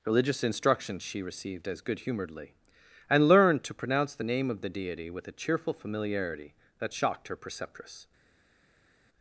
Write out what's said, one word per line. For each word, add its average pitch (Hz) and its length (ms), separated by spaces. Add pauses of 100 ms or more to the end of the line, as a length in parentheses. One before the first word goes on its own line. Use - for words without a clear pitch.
Religious 127 400
instruction 117 540
she - 240
received 92 460
as 90 140
good 110 180
humoredly, 80 560 (520)
and 147 200
learned 175 360
to - 80
pronounce 139 440
the - 80
name 123 280
of 98 120
the 101 80
Deity 87 400
with 90 180
a - 40
cheerful - 420
familiarity 101 800 (240)
that - 160
shocked - 340
her 90 80
preceptress. - 680 (1160)